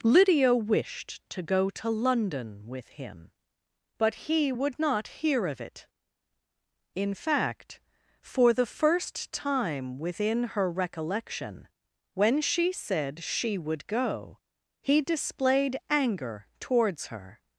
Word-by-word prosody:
Lydia 275 -1 +7
wished 220 -2 -2
to 180 - -6
go 190 +3 +2
to 225 - -5
London 195 - -1
with 130 0 -9
him, 100 - -13 0.7
but 220 0 +2
he 305 -4 +1
would 265 +1 -2
not 290 -9 0
hear 275 - 0
of 145 - -5
it. - - -12 1.1
In 200 +1 -1
fact, 300 +8 -2 0.4
for 245 -2 +4
the 250 +1 +2
first 315 +9 0
time 155 - -2
within 210 +8 -1
her 205 -5 0
recollection, 180 +3 -5 0.4
when 220 +9 +3
she 345 +4 +2
said 160 - -3
she 220 +1 -1
would 160 -3 -5
go, 245 +4 -3 0.4
he 290 +2 +4
displayed 270 -3 +1
anger 185 - 0
towards 225 - +1
her. 105 -2 -13
220 Hz, 120 wpm, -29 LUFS, 165-265 Hz, 1.1 s, Lydia